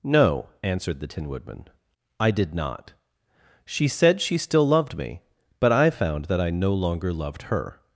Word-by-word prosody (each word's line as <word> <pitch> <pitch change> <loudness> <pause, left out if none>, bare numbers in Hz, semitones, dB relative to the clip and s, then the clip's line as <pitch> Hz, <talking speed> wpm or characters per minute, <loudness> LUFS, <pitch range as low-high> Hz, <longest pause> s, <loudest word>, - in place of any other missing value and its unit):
"No," 145 0 +4 0.2
answered 90 -5 -3
the - - -8
Tin 75 - -9
Woodman, 65 -2 -12 0.5
"I 110 0 +4
did 100 -6 -2
not. 75 -6 -7 0.7
She 150 - 0
said 170 +6 +4
she 170 0 +1
still 155 -2 +3
loved 150 -3 +2
me, - - -9 0.4
but 120 -1 +5
I 145 +7 +6
found 75 - -3
that 90 +1 -1
I 85 - 0
no 95 +3 0
longer 90 -1 -2
loved 75 -3 -8
her. - - -5
95 Hz, 175 wpm, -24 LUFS, -, 0.7 s, I